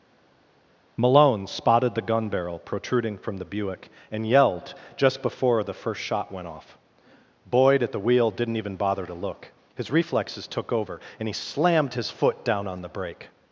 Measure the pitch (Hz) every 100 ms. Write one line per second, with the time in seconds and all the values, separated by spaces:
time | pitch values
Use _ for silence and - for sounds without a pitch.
0 | _ _ _ _ _ _ _ _ _ -
1 | 123 139 147 107 98 - - 117 123 107
2 | 101 113 110 98 87 85 - 101 - 123
3 | 110 101 - 98 90 104 101 92 - -
4 | - 107 110 131 123 90 - - - -
5 | 135 - 120 - 127 117 98 95 117 107
6 | - 107 - 95 87 78 - - _ _
7 | _ _ _ _ - 123 131 139 117 107
8 | 104 123 117 95 117 113 101 92 101 98
9 | 90 87 98 - - _ _ - 117 156
10 | 165 120 98 - - - - 117 104 85
11 | - - 110 101 - - 175 165 139 127
12 | 113 - 139 - 120 101 101 92 87 101
13 | 90 85 - _ _